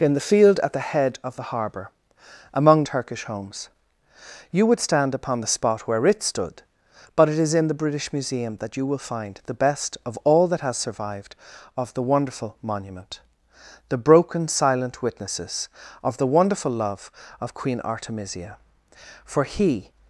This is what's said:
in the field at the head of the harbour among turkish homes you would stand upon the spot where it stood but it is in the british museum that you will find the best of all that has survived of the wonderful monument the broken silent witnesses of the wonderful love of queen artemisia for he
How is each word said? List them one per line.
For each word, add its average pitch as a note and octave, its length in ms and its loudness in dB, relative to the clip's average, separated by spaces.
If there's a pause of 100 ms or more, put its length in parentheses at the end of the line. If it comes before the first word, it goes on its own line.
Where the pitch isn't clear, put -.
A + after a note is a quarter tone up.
in D3 140 4
the C#3 120 -2
field G#3 340 8
at - 120 -2
the C3+ 160 -4
head C#3 340 0
of B2+ 120 -10
the - 180 -10
harbour G#2+ 380 -6 (640)
among D3+ 300 6
turkish B2 420 -6
homes G2+ 420 -10 (840)
you G3 160 4
would A#3 140 4
stand C#3 340 2
upon B2+ 260 -4
the A2 120 -4
spot A2 300 0
where A2+ 220 0
it G#3 200 2
stood - 400 -6 (500)
but D#3 140 6
it D3+ 100 -2
is D#3+ 160 2
in D#3+ 140 2
the D3+ 120 -4
british D3 320 -4
museum B2 440 -6
that A2+ 200 -10
you C3+ 80 -2
will C#3 220 -4
find G#2+ 400 -10
the B2 140 -10
best - 440 0
of A2+ 200 -8
all E3 240 6
that E3 140 -4
has B2+ 140 -4
survived G#2 600 -8 (420)
of B2+ 160 -6
the C3 80 -4
wonderful C3 580 0
monument G2 600 -10 (680)
the C3+ 100 -4
broken D#3+ 500 6
silent B2+ 520 0
witnesses - 680 -8 (340)
of B2 160 -4
the C#3 80 2
wonderful E3 460 2
love G#2+ 400 -6 (280)
of A#2+ 140 -8
queen B2 280 -4
artemisia G#2 760 -8 (680)
for C#3+ 200 0
he C#3+ 480 0 (180)